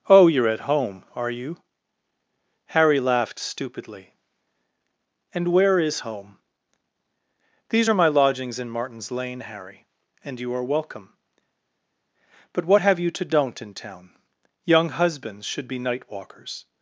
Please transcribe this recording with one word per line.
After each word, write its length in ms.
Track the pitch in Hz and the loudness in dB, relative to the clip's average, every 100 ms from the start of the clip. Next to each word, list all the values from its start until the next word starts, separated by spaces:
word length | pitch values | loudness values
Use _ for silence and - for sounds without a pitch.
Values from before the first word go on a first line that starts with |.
| - | 8
"Oh, 200 | 196 170 | 8 8
you're 200 | 143 117 | 6 2
at 140 | 110 | 0
home 420 | - 147 113 95 _ | 0 0 -2 -8 _
are 140 | 131 120 | -8 -6
you?" 280 | 120 131 175 _ _ _ _ _ _ _ _ _ _ _ | -6 -10 -12 _ _ _ _ _ _ _ _ _ _ _
Harry 320 | 160 160 143 | 2 4 4
laughed 400 | 127 123 117 - | 2 0 0 -6
stupidly. 720 | - - 131 120 110 101 95 _ _ _ _ _ _ _ _ _ _ _ _ | -12 -8 -8 -10 -12 -16 -18 _ _ _ _ _ _ _ _ _ _ _ _
"And 160 | 180 170 | -6 0
where 300 | 175 196 185 | 2 4 2
is 220 | 156 147 | 0 -4
home?" 400 | 117 107 101 101 _ _ _ _ _ _ _ _ _ _ _ _ _ | -10 -12 -14 _ _ _ _ _ _ _ _ _ _ _ _ _ _
"These 200 | 226 220 | 0 2
are 60 | |
my 140 | 202 165 | 4 4
lodgings 520 | 147 139 127 127 117 | 6 4 2 -6 -8
in 100 | 120 | -8
Martin's 420 | 117 127 113 107 | -6 -8 -10 -8
Lane, 300 | 123 127 127 | -8 -6 -10
Harry, 440 | 113 107 95 98 _ _ _ _ | -14 -14 -16 -20 _ _ _ _
and 160 | 151 123 | -14 -8
you 140 | 123 | -6
are 100 | 123 | -6
welcome. 500 | 123 151 151 107 95 _ _ _ _ _ _ _ _ _ _ _ _ _ _ | -2 -2 -4 -16 -18 _ _ _ _ _ _ _ _ _ _ _ _ _ _
But 120 | - 165 | -6 2
what 160 | 202 | 4
have 180 | 196 175 | 4 0
you 120 | 175 | -2
to 140 | - | -4
don't 360 | 156 151 131 - | 0 0 0 -6
in 120 | 104 | -14
town? 360 | 98 107 92 92 _ _ _ _ _ | -14 -14 -16 -20 _ _ _ _ _
Young 260 | - 165 165 | 2 2 2
husbands 560 | 135 175 147 120 101 104 | 0 0 0 -12 -12 -10
should 220 | - 123 | -10 -8
be 100 | 127 | -6
night 320 | 123 123 - | -4 -6 -8
walkers." 560 | 101 95 - 113 - - _ | -12 -12 -18 -16 -16 -18 _